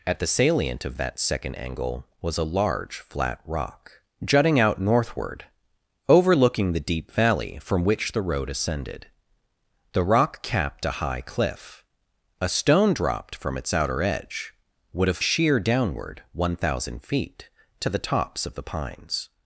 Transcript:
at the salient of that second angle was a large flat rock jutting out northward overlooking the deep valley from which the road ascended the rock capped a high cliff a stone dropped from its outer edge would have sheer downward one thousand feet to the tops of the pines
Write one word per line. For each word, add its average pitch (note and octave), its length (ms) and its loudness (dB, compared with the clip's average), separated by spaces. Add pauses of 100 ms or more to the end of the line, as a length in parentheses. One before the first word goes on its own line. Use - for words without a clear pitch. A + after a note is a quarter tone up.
at F2+ 120 0
the - 100 -2
salient A#2+ 560 2
of C2 140 -6
that C2 220 -6
second - 360 -4
angle B1+ 520 -6 (140)
was E2 180 -4
a E2 40 0
large F2 560 -2
flat C2 460 -4
rock - 560 -8 (240)
jutting D3 340 4
out G#2+ 220 2
northward G2+ 640 0 (640)
overlooking C#3 640 6
the E2 80 0
deep D#2+ 320 -4
valley G2+ 500 0
from F2+ 220 0
which G#2 300 0
the A2 80 0
road C#2+ 280 -2
ascended C#2 580 -6 (840)
the F#2 100 2
rock A#2 380 2
capped - 440 -4
a D2 120 -2
high C2 240 -4
cliff - 600 -4 (580)
a F#2 80 -2
stone F#3 460 4
dropped B1 400 -2
from C2 240 -4
its - 160 -4
outer C#2+ 260 0
edge - 540 -4 (360)
would F2+ 160 0
have F2+ 140 -2
sheer D3+ 400 2
downward F#2 720 -2
one F2 240 0
thousand B1+ 480 -2
feet - 460 -4 (320)
to - 80 -2
the - 100 -2
tops - 460 -2
of - 100 -8
the - 80 -8
pines - 680 -8 (140)